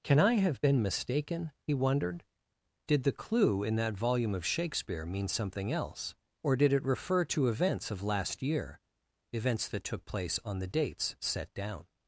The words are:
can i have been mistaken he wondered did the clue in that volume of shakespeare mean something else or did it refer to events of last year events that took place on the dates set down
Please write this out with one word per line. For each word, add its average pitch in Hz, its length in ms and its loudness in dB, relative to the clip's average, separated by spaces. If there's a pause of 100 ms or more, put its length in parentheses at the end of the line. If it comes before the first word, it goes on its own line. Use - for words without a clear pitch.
can 143 160 6
i 220 160 6
have 190 280 2
been 139 200 6
mistaken 151 680 -2 (100)
he 151 120 -2
wondered 135 500 0 (640)
did 143 160 2
the 139 100 4
clue 135 500 2
in 110 120 0
that 113 200 0
volume 117 380 2
of 87 120 -2
shakespeare 92 600 -4
mean 95 220 -2
something 98 460 -2
else 107 420 -6 (260)
or 131 140 2
did 135 180 4
it 131 100 2
refer 160 420 0
to 131 240 2
events 120 420 -2
of 95 100 -4
last 101 400 -2
year 123 380 -4 (540)
events 117 360 -2
that 101 140 -6
took - 220 -8
place 92 400 -4
on 98 140 -4
the 92 80 -2
dates 127 520 -4
set - 340 -6
down 98 340 -8 (220)